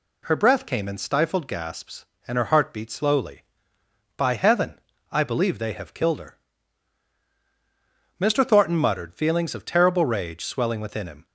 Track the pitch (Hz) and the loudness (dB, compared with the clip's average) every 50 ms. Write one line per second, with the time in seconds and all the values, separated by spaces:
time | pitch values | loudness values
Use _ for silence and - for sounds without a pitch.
0 | _ _ _ _ - - 160 135 - 233 269 - - - 135 110 98 101 101 104 | _ _ _ _ -2 -2 0 4 4 4 4 4 0 -4 -4 -4 -4 -6 -6 -8
1 | - - - 143 165 160 - 185 143 - 104 85 82 82 80 - - - - - | -6 -2 0 0 0 0 -2 -4 -4 -4 -6 -6 -6 -8 -8 -10 -14 -16 -18 -18
2 | - _ _ _ _ - 123 127 117 - 156 156 139 143 - 110 113 - - - | -18 _ _ _ _ -4 -2 -2 2 4 4 4 4 2 -6 -8 -8 -8 -6 -2
3 | 147 147 147 139 101 76 71 - _ _ _ _ _ _ _ _ _ _ _ _ | 0 2 2 0 0 -4 -12 -16 _ _ _ _ _ _ _ _ _ _ _ _
4 | _ _ _ - 139 127 123 107 - 202 240 208 156 - - _ _ _ _ _ | _ _ _ -2 0 0 0 2 4 4 4 4 0 -6 -6 _ _ _ _ _
5 | _ _ - 147 151 - 120 127 135 - 143 98 113 113 101 - 101 - _ - | _ _ -2 -2 0 0 0 0 0 0 0 -2 -4 -6 -6 -6 -10 -12 _ 0
6 | 160 165 156 95 78 67 _ _ _ _ _ _ _ _ _ _ _ _ _ _ | 0 0 0 -2 -8 -16 _ _ _ _ _ _ _ _ _ _ _ _ _ _
7 | _ _ _ _ _ _ _ _ _ _ _ _ _ _ _ _ _ _ _ _ | _ _ _ _ _ _ _ _ _ _ _ _ _ _ _ _ _ _ _ _
8 | _ _ _ _ 175 214 - - 254 - 214 208 185 160 170 165 143 113 98 90 | _ _ _ _ -2 0 2 0 2 6 6 6 6 4 2 2 2 2 0 -2
9 | 87 85 - - 156 156 165 170 170 151 - 104 - - - 175 180 185 175 180 | -6 -12 -8 -4 -2 0 0 -2 -2 -4 -8 -10 -12 0 2 4 4 4 4 2
10 | 165 127 117 104 90 82 82 - - - - - 120 117 117 107 107 104 - 110 | 0 2 0 -2 -2 -6 -8 -10 -10 -8 -4 -2 -2 0 -2 -4 -6 -6 -6 -6
11 | 95 85 73 78 - _ | -6 -6 -10 -14 -20 _